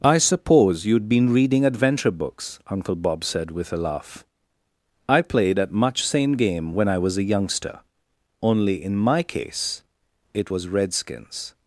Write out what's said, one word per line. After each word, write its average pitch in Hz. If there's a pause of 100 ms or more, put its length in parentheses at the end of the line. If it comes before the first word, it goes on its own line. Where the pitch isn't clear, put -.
"I 151
suppose 123
you'd 107
been 120
reading 131
adventure 131
books," 78
Uncle 95
Bob 85
said, 82
with 85
a 87
laugh. 80 (840)
"I 143
played 98
at 98
much 123
same 143
game 85
when 101
I 95
was 92
a 101
youngster, 98 (640)
only 104
in 98
my 123
case - (500)
it 104
was 90
Redskins." 90 (120)